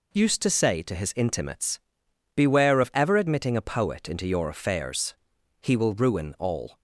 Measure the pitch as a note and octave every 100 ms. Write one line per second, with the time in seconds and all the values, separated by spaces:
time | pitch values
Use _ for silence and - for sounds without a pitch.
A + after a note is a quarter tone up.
0 | _ G3+ G#3+ - G3+ - C#3 E2+ - F2
1 | F#2+ - A#2 - C#2+ C#2 - - _ _
2 | _ _ _ - C#3+ C#3 C#3+ C3+ B2 C#3
3 | D3+ G#3 E3+ D3 B2+ A#2 - - F#2+ B1
4 | - E2+ F#2 F2+ D#2 D#2 - F2+ C2 C#2
5 | - - _ _ _ _ - A#2+ A2+ G2+
6 | B2+ F#2+ D#2 - F#2 D#2 A#1+ _